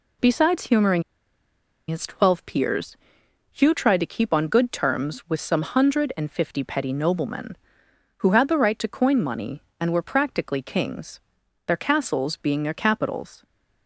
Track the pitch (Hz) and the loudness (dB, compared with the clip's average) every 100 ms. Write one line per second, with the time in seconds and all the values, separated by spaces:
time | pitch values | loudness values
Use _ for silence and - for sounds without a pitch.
0 | _ _ 247 - 320 359 - 220 202 180 | _ _ 2 4 2 2 2 2 4 2
1 | - _ _ _ _ _ _ _ - 160 | -2 _ _ _ _ _ _ _ -10 -8
2 | - - 190 175 - 139 127 117 - - | -8 2 2 2 -2 -2 0 -2 -6 -18
3 | _ _ _ _ _ - 285 320 233 185 | _ _ _ _ _ 2 2 4 2 2
4 | 175 - 226 156 156 226 247 - 139 127 | 0 -2 0 0 2 2 2 -2 -2 0
5 | 147 151 - 160 - 156 156 254 277 294 | -4 -8 -6 -6 0 -2 0 2 2 2
6 | 294 - 151 - 160 - 131 143 135 139 | -2 -4 -6 -4 -4 -4 -4 -4 -4 0
7 | 156 180 139 - - - _ _ _ _ | 0 0 -4 -6 -10 -16 _ _ _ _
8 | _ _ 185 214 277 320 214 214 214 - | _ _ 2 4 2 2 2 0 -6 0
9 | 254 269 147 113 107 135 _ _ 170 170 | 2 2 0 -4 -8 -10 _ _ -2 -2
10 | - - 294 - - 139 - 190 127 - | 0 -2 0 -4 -4 -6 -4 -4 -4 -6
11 | - - _ _ _ _ - 170 - 302 | -14 -20 _ _ _ _ -4 -4 0 -2
12 | - 139 139 - 143 143 147 160 220 220 | 0 -2 -2 -2 -2 -2 -4 0 0 2
13 | - - - - _ _ _ _ | -2 -4 -10 -20 _ _ _ _